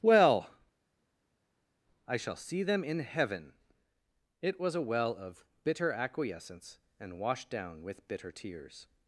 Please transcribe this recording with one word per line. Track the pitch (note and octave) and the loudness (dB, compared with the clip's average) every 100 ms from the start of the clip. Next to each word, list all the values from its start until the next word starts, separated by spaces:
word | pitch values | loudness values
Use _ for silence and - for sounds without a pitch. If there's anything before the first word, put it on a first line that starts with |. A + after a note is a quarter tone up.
Well! | A3 A3 E3 G#2+ - - _ _ _ _ _ _ _ _ _ _ _ _ _ _ - | 8 10 10 6 0 -20 _ _ _ _ _ _ _ _ _ _ _ _ _ _ -4
I | A#2+ | -4
shall | - F2+ | -2 -8
see | - F3 | -6 -4
them | F#3+ G3+ | 0 0
in | D3 D#3+ | 0 -4
heaven!" | C3 E3 B2 F#2+ D2+ _ _ _ _ _ _ _ _ _ | -4 0 0 -2 -8 _ _ _ _ _ _ _ _ _
It | F3+ F#3+ | -4 -2
was | F3+ E3+ | -2 -2
a | |
"well" | B2 A#2 A#2 F#2+ | 0 2 2 -2
of | F#2+ F2 _ _ | -10 -14 _ _
bitter | - D#3+ E3+ | -2 0 0
acquiescence, | A2+ B2+ - B2+ E2 - F2 - - _ _ | 0 -4 -2 -4 -6 -12 -16 -16 -20 _ _
and | G2+ F2+ | -12 -6
washed | A2 C3 - | -2 -4 -4
down | A#2 F2+ D#2+ | -8 -8 -10
with | F2 G2 - | -10 -12 -10
bitter | G2+ F2+ | -10 -8
tears. | - G2+ E2+ C2+ - - _ | -12 -12 -12 -14 -20 -20 _